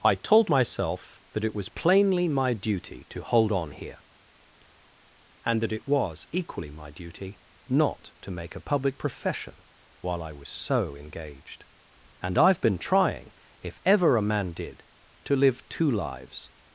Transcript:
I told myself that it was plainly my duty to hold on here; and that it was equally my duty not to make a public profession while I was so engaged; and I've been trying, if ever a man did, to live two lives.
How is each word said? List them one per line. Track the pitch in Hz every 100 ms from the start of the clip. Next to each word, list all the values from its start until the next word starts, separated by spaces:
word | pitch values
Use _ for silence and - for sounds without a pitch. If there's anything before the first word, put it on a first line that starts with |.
I | 110
told | 98 - 220 208
myself | 139 123 - 85 90 - - _
that | 107
it | 107
was | 104 -
plainly | - 170 196 202 180 175
my | 139 127
duty | 113 110 95 - 64 -
to | 90
hold | - 117 110
on | 98 78
here; | 67 76 - - _ _ _ _ _ - _ _ _ _ _ _ _
and | 117 117
that | 107
it | 110 -
was | 143 95 80 -
equally | - 180 - 76
my | 76 76
duty | 76 85 - 98 104 _ _ -
not | 135 139 - - _
to | -
make | 87 85 87
a |
public | - 143 135 131
profession | 143 - 190 - - - _ _ _ _
while | 90 87
I | 80
was | 71 69
so | - - 131 87 71
engaged; | 73 85 78 67 - - - _ _ _ - _
and | 92 92
I've | 170 180
been | 117 92
trying, | - 190 165 71 - _ - _
if | 85 - 175
ever | 202 175 120
a |
man | 104 107 92
did, | 85 82 69 - _ _ _
to | - 139
live | 135 127 _
two | - 160
lives. | 110 76 65 65 - - _ _